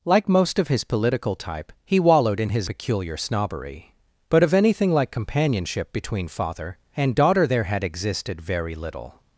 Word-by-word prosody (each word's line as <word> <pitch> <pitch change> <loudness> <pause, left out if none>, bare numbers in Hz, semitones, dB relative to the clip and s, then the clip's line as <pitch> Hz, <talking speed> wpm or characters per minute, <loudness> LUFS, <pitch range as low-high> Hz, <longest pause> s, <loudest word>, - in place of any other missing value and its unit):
Like 200 +4 +3
most 185 -2 +3
of 190 -5 +2
his 130 -6 0
political 115 -3 -1
type, 80 -4 -10
he 190 0 +3
wallowed 150 - +5
in 110 -1 -1
his 105 -3 -2
peculiar 95 - -5
snobbery. 95 - -6 0.3
But 165 +1 +6
of 175 0 +3
anything 200 -1 +4
like 140 -6 +2
companionship 125 - -2
between 95 -6 -5
father 80 +3 -7 0.2
and 135 -4 0
daughter 170 - +5
there 125 -4 +1
had 100 -2 -3
existed 90 -1 -5
very 85 -1 -5
little. 80 -7 -12
110 Hz, 165 wpm, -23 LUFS, -, 0.3 s, But